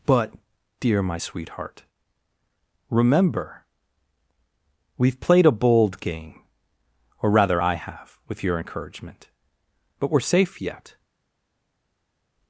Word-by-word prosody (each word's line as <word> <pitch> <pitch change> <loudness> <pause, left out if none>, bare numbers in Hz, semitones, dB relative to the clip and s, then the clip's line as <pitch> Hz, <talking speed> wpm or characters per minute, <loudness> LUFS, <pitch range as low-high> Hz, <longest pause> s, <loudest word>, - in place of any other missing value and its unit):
But, - - +2 0.5
dear 105 -5 +1
my 85 -3 -4
sweetheart 85 0 -10 1.1
remember! 120 - +1 1.3
We've 130 0 +1
played 175 -1 +5
a 155 - +8
bold 115 -4 +2
game, 80 -2 -9 0.8
or 105 - 0
rather 100 -5 +3
I 90 0 +1
have 85 - -13
with - - -10
your 90 -3 -1
encouragement, 85 - -12 0.7
but 140 - -3
we're 145 - +4
safe 180 +8 +1
yet." - - -10
110 Hz, 100 wpm, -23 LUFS, 90-130 Hz, 1.3 s, a